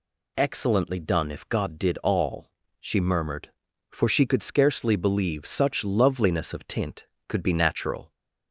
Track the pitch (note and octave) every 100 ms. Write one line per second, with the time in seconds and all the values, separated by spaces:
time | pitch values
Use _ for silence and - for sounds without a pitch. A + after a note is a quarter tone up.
0 | _ _ _ - C#3 - C3 G#2 F2 F2+
1 | D#2+ F2+ D2+ D2 - A2 G2 D#2+ F#2 E2
2 | - F#2+ C#2+ - _ _ _ _ - G2+
3 | F2+ F2+ D2+ D2 - _ _ _ _ -
4 | A#2+ - B2+ A#2+ - - C#3+ - A#2 G2+
5 | G2 G2+ F#2 D2+ - - C#3 - G2+ G2+
6 | C3+ B2+ G#2 E2+ D2+ D2+ - - D2+ -
7 | _ _ - G2+ F#2 E2+ E2 - D#2+ A#1+
8 | - _ _ _ _